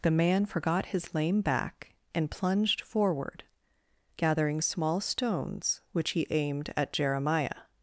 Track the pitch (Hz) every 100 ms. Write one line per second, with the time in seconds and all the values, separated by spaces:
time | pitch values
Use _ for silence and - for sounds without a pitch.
0 | 170 160 170 190 208 165 160 175 - 185
1 | - 156 156 208 196 127 - - - _
2 | _ 170 151 - 185 196 214 - - 220
3 | 202 143 - - - _ _ _ _ _
4 | _ - 160 156 151 156 - - 156 175
5 | - - 247 175 - - - - _ 175
6 | 151 175 - 156 147 143 151 - 147 -
7 | 143 139 143 160 139 - - _